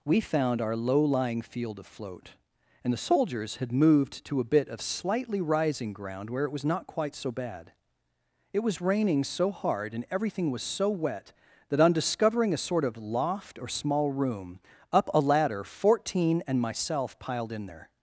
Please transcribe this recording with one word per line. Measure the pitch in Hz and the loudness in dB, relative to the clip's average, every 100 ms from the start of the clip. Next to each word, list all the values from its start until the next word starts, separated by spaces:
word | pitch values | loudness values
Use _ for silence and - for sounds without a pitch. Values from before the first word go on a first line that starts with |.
We | - 208 | 2 0
found | - 151 127 120 | 2 0 0 0
our | 110 | -2
low | 113 117 143 | -2 2 2
lying | 151 135 123 117 | 2 2 0 -4
field | - 123 117 101 | -6 -8 -6 -8
afloat, | 95 - 104 92 - - _ _ _ _ | -14 -12 -12 -12 -16 -20 _ _ _ _
and | 123 | -2
the | 120 | -2
soldiers | - 247 214 123 110 - | 2 2 2 -2 -6 -6
had | 123 | -2
moved | 123 156 147 135 - | 4 6 6 4 -6
to | - 139 | -4 -4
a | |
bit | 117 151 127 | 2 2 2
of | 117 | -8
slightly | - - 180 233 247 202 | -8 -6 -4 -4 -2 -4
rising | 160 156 160 143 110 | 0 0 0 -2 -6
ground | 101 98 95 107 | -6 -10 -8 -6
where | 127 | -4
it | 143 | -4
was | 143 | -2
not | 143 175 - | -2 -2 -4
quite | - 151 | -6 -6
so | - 135 | -6 -6
bad. | 117 123 90 82 _ _ _ _ _ _ _ _ | -6 -8 -10 -16 _ _ _ _ _ _ _ _
It | 202 | -2
was | 226 175 | -2 0
raining | 175 208 214 143 | 0 2 2 2
so | 139 - 185 | 0 0 -2
hard | 190 185 104 107 | 0 -2 -2 -4
and | 113 123 | -6 -4
everything | 190 214 - 165 | -2 -2 -2 -2
was | 123 | -2
so | - - 202 | -6 -2 -2
wet | 196 151 101 - _ _ _ _ | 0 -4 -4 -12 _ _ _ _
that | 139 | 6
on | 165 | 6
discovering | 165 - - 214 233 226 | 6 0 4 4 4 0
a | 151 | 0
sort | - 175 | 0 0
of | 139 110 | 0 -4
loft | 107 117 151 196 - - | -4 0 0 -2 -8 -12
or | 127 | -10
small | - 147 147 147 | -6 -2 0 0
room | 135 135 107 90 92 _ - _ | 0 -2 -2 -10 -14 _ -20 _
up | 180 - | 2 4
a | 151 | 2
ladder | 139 147 147 101 | 4 4 2 -2
fourteen | - - 202 220 - 185 165 165 - | -8 0 2 4 0 0 2 2 2
and | 131 | 0
myself | 117 107 - 151 127 - | 0 -4 -4 -2 -4 -8
piled | - 123 113 | -4 -4 -4
in | 110 | -8
there. | 98 80 - _ | -10 -12 -20 _